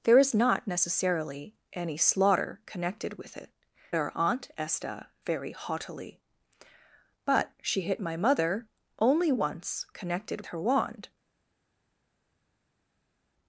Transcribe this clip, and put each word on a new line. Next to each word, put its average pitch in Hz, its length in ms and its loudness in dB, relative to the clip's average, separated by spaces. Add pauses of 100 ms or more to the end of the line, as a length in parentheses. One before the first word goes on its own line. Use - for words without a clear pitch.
"There 233 140 8
is 277 160 6
not 226 340 2
necessarily 175 880 -2 (180)
any 170 220 -4
slaughter 190 680 2
connected - 520 -6
with - 200 -14
it," - 140 -14 (440)
our 151 180 0
Aunt 185 440 -2
Esta - 500 -6 (180)
very 139 260 -2
haughtily. - 680 -8 (1040)
But - 260 2 (100)
she - 200 -2
hit 190 180 -2
my 165 160 -4
Mother 196 520 0 (320)
only 302 320 4
once 165 600 -4
connected - 540 -6
her 165 140 -6
wand. 233 500 -2 (2500)